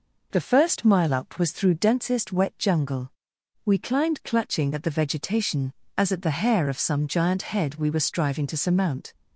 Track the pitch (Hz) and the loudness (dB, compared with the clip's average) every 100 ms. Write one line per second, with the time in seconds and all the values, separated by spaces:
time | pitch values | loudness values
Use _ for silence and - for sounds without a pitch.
0 | _ _ _ 185 - 254 330 - 220 190 | _ _ _ -4 2 2 4 2 4 4
1 | 160 131 - - 170 - 196 165 208 247 | 4 0 -4 -2 -2 2 0 2 2 0
2 | - 247 - 185 196 _ 202 165 139 131 | -2 -4 -2 -2 -2 _ 0 0 0 -4
3 | 127 _ _ _ _ _ - 196 - 262 | -6 _ _ _ _ _ 0 0 2 0
4 | 320 311 - 226 - - 139 147 160 147 | 0 -2 -2 -2 -2 -2 -2 -2 -2 -2
5 | 151 147 - 220 - 139 131 - - - | -2 -4 -2 -2 -2 -2 -4 -8 -8 -2
6 | 202 180 170 147 226 214 139 135 - 147 | 0 0 -2 0 0 2 0 -2 -2 -2
7 | 147 175 170 185 - 208 147 151 151 156 | 0 0 0 0 -2 -2 -2 -2 -2 0
8 | - - 147 139 143 151 185 180 185 131 | -2 0 -2 0 -4 -2 0 2 0 -2
9 | - _ _ | -8 _ _